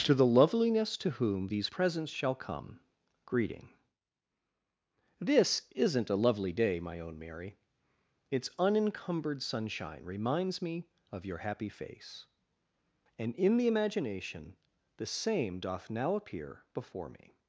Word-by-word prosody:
To 145 - +7
the 135 -1 +7
loveliness 220 - +6
to 190 -4 -1
whom 100 -8 -1
these 105 +1 -1
presents 170 - 0
shall 130 -2 -1
come, - - -10 0.4
greeting: - - -2 1.5
This - - +4
isn't 115 -5 +2
a 100 - +3
lovely 105 -4 +3
day, 95 -4 +1
my 85 0 -9
own 85 -1 -11
Mary; 80 +5 -12 0.7
its 130 -2 -2
unencumbered 180 -7 +1
sunshine 110 -9 -5
reminds 130 - -2
me 170 -1 -6 0.2
of 100 -3 -9
your 90 -4 -7
happy 105 +1 -5
face, - - -13 0.9
and 115 +1 -5
in 195 +5 +5
the 240 -1 +4
imagination 105 - -2 0.4
the - - -7
same 95 - -1
doth 95 -1 -6
now 130 - 0
appear 210 0 -10
before - - -9
me. - - -22
125 Hz, 130 wpm, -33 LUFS, -, 1.5 s, To